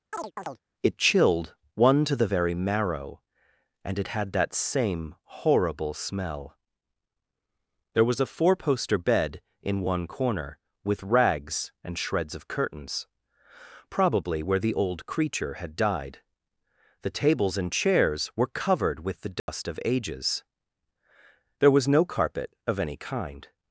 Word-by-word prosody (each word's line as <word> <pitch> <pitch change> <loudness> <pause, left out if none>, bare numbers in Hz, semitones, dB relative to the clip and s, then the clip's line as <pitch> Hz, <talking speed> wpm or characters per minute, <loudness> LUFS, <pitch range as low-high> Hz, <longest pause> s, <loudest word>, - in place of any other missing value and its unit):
It - - +2
chilled 85 -1 +5 0.2
one 135 +6 +6
to 145 -1 +1
the 115 -4 +2
very 90 -4 +1
marrow, 90 -5 -2 0.6
and 95 +1 -5
it 100 - -3
had 105 -4 -3
that - - +1
same 80 -4 -1
horrible 75 -1 +1
smell. 80 -9 -6 1.4
There 110 - +6
was 125 +2 0
a 135 - +3
four 175 +7 +3
poster 135 - 0
bed 85 - +1 0.2
in 100 -1 -2
one 90 -2 -1
corner 100 - -3 0.3
with 100 -1 -2
rags 90 - +2
and 85 -1 -8
shreds 85 -6 -2
of - - -12
curtains, 70 -3 -4 0.8
probably 80 -3 +1
where 95 +3 +1
the 110 +3 0
old 90 -4 -2
creature 155 -2 -2
had 85 -3 -10
died. 90 -11 -1 0.8
The - - -3
tables 105 - +2
and 90 -2 -2
chairs 180 - +3
were - - +2
covered 80 - 0
with 95 0 -5
the - - -6
dust 90 - -7
of - - -6
ages. 115 - -1 1.2
There 145 0 +9
was 140 -1 +4
no 150 +5 +6
carpet 480 - -2
of - - -1
any - - -3
kind. - - -8
95 Hz, 135 wpm, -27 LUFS, 85-125 Hz, 1.4 s, There